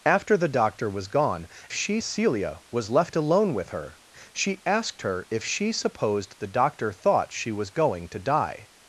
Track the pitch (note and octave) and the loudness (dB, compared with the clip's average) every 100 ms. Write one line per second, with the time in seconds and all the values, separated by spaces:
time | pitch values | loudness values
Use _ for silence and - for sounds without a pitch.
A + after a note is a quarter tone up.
0 | D3+ F#3+ - G#3 E3+ C3 A2 - A2 G2 | 4 4 4 2 4 4 2 2 -4 -4
1 | G2 C#3 C#3+ F2 F2 - - - - G#3+ | 0 2 2 -2 -8 -18 -10 -6 -2 -2
2 | - - A3 A2+ E2 D2 - A#2+ G#2 C3+ | -2 0 2 2 -2 -6 -6 -4 2 2
3 | E3+ E3 D3+ F3+ G#3 A2 E2+ F2+ D2+ - | 2 0 2 2 2 0 -4 -8 -8 -16
4 | - - - - G3+ F#3+ F3 G#3+ A3 - | -20 -20 -14 -4 -4 -2 0 0 -2 -6
5 | G#2+ F#2 - A2 - - G#3 A3 A3+ - | -4 -4 -4 -6 -4 -2 -2 -2 -4 -2
6 | A2+ G#2 G2 - G2+ A#2+ C#3 - A2 G2+ | 0 0 -4 -10 -4 0 0 0 -6 0
7 | G3+ D3 D#2 - A#2 G#2 G2+ - D3+ F2+ | 2 2 0 -6 -4 -4 -4 0 0 0
8 | F2 G#2 G2+ D3+ F2+ - - - | -8 -6 0 0 0 -6 -16 -20